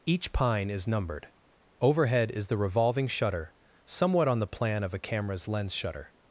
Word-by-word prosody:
Each 170 +1 +1
pine 110 -6 0
is 100 -3 -1
numbered. 95 -10 -3 0.5
Overhead 125 -6 +4
is 105 -4 -4
the 110 - -1
revolving 115 +7 +2
shutter, 95 -9 -2 0.3
somewhat 180 -3 +4
on 125 -3 +2
the 105 - -1
plan 105 0 -2
of 95 0 -4
a - - -5
camera's 100 -3 -3
lens 105 -4 -2
shutter. - - -5
110 Hz, 170 wpm, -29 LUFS, 100-125 Hz, 0.5 s, Overhead